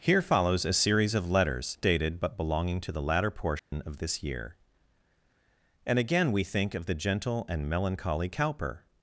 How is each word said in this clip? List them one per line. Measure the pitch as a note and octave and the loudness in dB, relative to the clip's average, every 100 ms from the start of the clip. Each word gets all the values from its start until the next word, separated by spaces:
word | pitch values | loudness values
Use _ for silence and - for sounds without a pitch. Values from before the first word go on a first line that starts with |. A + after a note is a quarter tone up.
Here | - F#3+ | 4 2
follows | F3 A2 F2 F2+ | 4 4 4 2
a | - | 2
series | F#2+ G#2 G#2+ G#2 | 2 4 4 4
of | G#2+ F2 | 0 2
letters, | F#2+ E2 B1+ - - | 4 4 0 -6 -2
dated, | G#2 E2 D#2 E2+ | 2 2 0 0
but | F2+ - | -4 -2
belonging | D#2+ D#2 F2 F2+ | -2 0 0 -2
to | - | -4
the | D#2 | -4
latter | D2 E2 G#2 | 0 0 0
portion | - D#2+ C#2+ _ D2 D2 | -2 -4 -4 _ -8 -6
of | D2 | -8
this | D#2+ - | -6 -6
year; | C#2+ B1+ A1 - _ _ _ _ _ _ _ _ _ _ _ _ | -6 -6 -10 -16 _ _ _ _ _ _ _ _ _ _ _ _
and | - B2 | 0 0
again | A#2 E3+ E3 | 2 2 4
we | G#2 | 2
think | F#2+ G#2 G2+ F2+ | 0 0 -2 -4
of | E2 | -4
the | |
gentle | D#2+ G2+ G2+ B2 A#2 - | -2 0 -2 -2 -4 -4
and | E2 D2 | -4 0
melancholy | E2+ F#2+ F#2 F2+ D#2 F2 | 0 0 -2 -2 -2 -2
Cowper. | - D3+ D3 C#2 - _ _ | -2 -4 -2 -6 -8 _ _